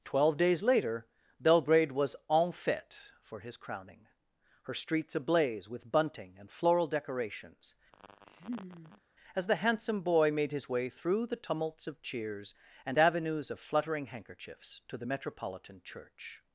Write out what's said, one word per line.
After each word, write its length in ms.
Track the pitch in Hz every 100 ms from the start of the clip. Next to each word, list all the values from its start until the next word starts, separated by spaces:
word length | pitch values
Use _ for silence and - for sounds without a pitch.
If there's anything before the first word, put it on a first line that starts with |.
Twelve 320 | - 135 151
days 260 | 147 175 170
later, 460 | 214 254 127 113 - _ _ _
Belgrade 520 | 147 170 139 160 156
was 240 | 135 139 - -
en 220 | 156 180
fête 600 | 165 - 92 - - - _
for 180 | - 107
his 180 | 113 -
crowning, 500 | - 104 95 92 _ _ _ _ _ _
her 100 | -
streets 400 | 127 - 160 156
ablaze 520 | 156 135 170 139 107 98
with 240 | 117 117
bunting 460 | 156 156 - 92 92
and 140 | 104
floral 340 | - 170 175
decorations, 880 | 160 151 143 127 110 - 87 _ - - _ - - 101 101 98 180 233 185 175 160 - _ _ -
as 120 | - 180
the 100 | 180
handsome 460 | 214 220 - 214
boy 280 | 175 170 156
made 220 | 151 147
his 160 | 143 -
way 220 | 123 127
through 360 | - 170 208 240
the 100 | -
tumults 500 | - 160 160 - -
of 160 | 143
cheers 520 | - 123 107 101 101 - - -
and 140 | - 135
avenues 520 | 165 165 160 156 135
of 80 | 110
fluttering 480 | - 151 156 151 135
handkerchiefs 760 | 123 - - - - - - -
to 100 | 120
the 80 |
Metropolitan 800 | 120 135 143 - 107 92 - 95
Church. 580 | - - - - - - _